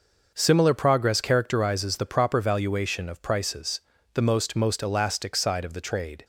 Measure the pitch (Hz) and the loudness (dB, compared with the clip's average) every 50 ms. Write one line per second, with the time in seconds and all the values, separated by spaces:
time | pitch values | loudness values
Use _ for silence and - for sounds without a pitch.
0 | _ _ _ _ _ _ _ - - - 156 165 165 156 131 - - 139 135 131 | _ _ _ _ _ _ _ -2 4 4 6 6 6 4 4 4 4 4 4 4
1 | 113 117 110 - - - 127 123 117 - - 117 107 104 101 95 98 98 95 - | 2 0 0 0 0 2 2 2 2 0 0 0 2 0 0 -2 -2 -4 -4 -4
2 | 104 - - 135 123 120 - 123 101 110 104 101 101 98 98 101 101 - - - | -6 -2 0 0 2 2 0 0 0 0 0 0 0 -2 -2 -2 -2 -4 -4 -6
3 | 90 85 85 _ - - 110 101 98 - - 71 - - - - _ _ _ _ | -8 -10 -10 _ -4 -2 -2 -2 -2 -6 -8 -8 -8 -8 -8 -8 _ _ _ _
4 | _ _ _ - 117 117 113 113 - - - 113 113 110 101 - - 101 101 104 | _ _ _ 0 2 2 2 2 0 -2 -2 0 0 0 0 -2 -4 -2 0 0
5 | 107 104 - - - 98 - - - 107 92 90 87 85 82 90 - - - 98 | 0 0 -2 -6 -8 -6 -4 -2 -2 0 -2 -2 -4 -6 -10 -10 -6 -4 -4 -4
6 | 87 80 73 73 - | -4 -6 -10 -16 -18